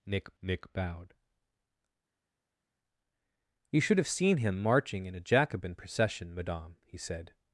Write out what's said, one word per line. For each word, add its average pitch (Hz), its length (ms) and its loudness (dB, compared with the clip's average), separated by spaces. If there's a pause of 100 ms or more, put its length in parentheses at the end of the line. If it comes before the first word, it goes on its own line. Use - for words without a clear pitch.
Nick 98 360 -4
nick 92 320 -4
bowed. 87 420 -6 (2500)
"You 151 100 4
should 196 180 4
have 165 100 0
seen 190 300 2
him 101 220 0
marching 107 460 2
in 92 80 -10
a 90 60 -8
Jacobin 95 560 2
procession, 90 580 -2
Madame," 85 440 -6 (100)
he - 80 -16
said. 82 380 -10 (180)